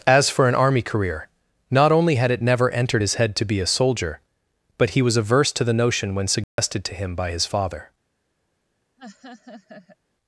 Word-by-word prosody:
As 135 +2 +6
for 135 - +2
an 125 - +2
army 130 -1 +3
career, 100 -4 -5 0.4
not 145 +4 +5
only 165 0 +3
had 125 0 +1
it 125 - -2
never 125 +1 +2
entered 120 -2 -1
his 100 -1 0
head 115 -4 -1
to 115 - 0
be 100 -2 -3
a 90 - -4
soldier, 130 +5 0 0.6
but - - +1
he 135 - +1
was 120 -1 +1
averse 125 +6 +2
to 135 - -2
the 120 - 0
notion 115 -4 -1
when 100 0 -4
suggested 105 0 -2
to - - -6
him 95 -3 -8
by 90 0 -5
his 85 0 -1
father. 95 -4 -6
120 Hz, 180 wpm, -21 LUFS, 100-130 Hz, 0.6 s, As